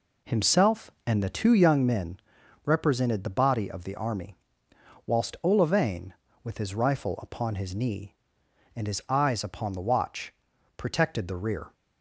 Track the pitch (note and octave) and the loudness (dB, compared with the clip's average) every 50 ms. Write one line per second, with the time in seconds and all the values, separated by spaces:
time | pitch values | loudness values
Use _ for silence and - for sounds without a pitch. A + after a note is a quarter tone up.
0 | _ _ _ _ _ - A#2 A2 G#2 - - F#3 F#3+ G#3+ A3 - - - _ _ | _ _ _ _ _ -2 0 0 2 4 4 6 4 4 4 0 -8 -20 _ _
1 | _ - G#3+ G#3 G3 - - - - A3+ A#3+ G3+ F3+ E3 D3+ C#3 C3 B2 A#2+ G#2 | _ 0 0 2 0 0 -4 0 2 4 6 6 6 6 6 4 4 2 2 0
2 | F2 E2 F2+ - _ _ _ _ _ - - _ _ C#3+ D#3 D#3 - D#3+ C3 A#2+ | -2 -4 -8 -12 _ _ _ _ _ -20 -20 _ _ 0 0 2 2 0 2 2
3 | B2+ A#2+ A2+ G2 G2 G2 F#2+ - C3 C#3 C3 A#2 G2+ F2+ - F#2 F2+ G2 G2 - | 0 0 0 -2 -4 -4 0 2 2 2 2 0 -2 -4 -6 -8 -8 -8 -6 -4
4 | G2+ A#2 A2 F#2+ - - - _ _ _ _ _ _ _ _ _ _ - - - | -4 -4 -4 -4 -6 -10 -16 _ _ _ _ _ _ _ _ _ _ -20 -20 -16
5 | _ - A#2 A#2 A2+ - - - - F3+ G#3 G#3+ F3 D3+ F3+ G#3 D3+ G#2+ F#2 E2+ | _ 0 0 0 0 -2 -8 -4 0 2 4 4 4 4 4 2 2 0 -2 -4
6 | F2+ F#2 - _ _ _ _ _ _ A#2+ G#2 - G#2+ F#2 F#2+ G#2+ A#2 C#3 C#3 C3 | -8 -12 -16 _ _ _ _ _ _ -8 -6 -4 -6 -4 -2 0 0 0 0 0
7 | - G2+ E2+ - - - - - A#2 A2+ G#2+ F#2 F#2+ F#2 F2+ G#2 B2 B2 G2+ G2 | -2 -6 -6 -6 -8 -14 -8 -6 -4 -4 -4 -4 -6 -6 -4 -4 -2 -2 -4 -6
8 | G#2 G2 _ _ _ _ _ _ _ _ _ _ _ _ _ A#2+ G#2+ G#2 G2+ - | -8 -14 _ _ _ _ _ _ _ _ _ _ _ _ _ -6 -4 -4 -4 -6
9 | - - C3 C#3 D3 C#3+ B2 G2+ - F2+ - - A#2+ G#2 F#2+ F#2+ F2+ G#2+ B2+ A#2 | -4 -2 0 2 2 2 0 -2 -4 -8 -8 -6 -6 -4 -4 -4 0 2 2 2
10 | - - - - - - _ _ _ _ _ _ _ _ _ - - B2 - - | 0 -2 -6 -12 -14 -14 _ _ _ _ _ _ _ _ _ -6 -6 -4 2 0
11 | E3 - - - F#2 F2+ F#2+ F2+ F#2+ A2+ G#2 D#2+ - - _ _ _ _ _ _ | 0 0 0 -6 -4 -4 -6 -4 -2 -2 -2 -4 -6 -12 _ _ _ _ _ _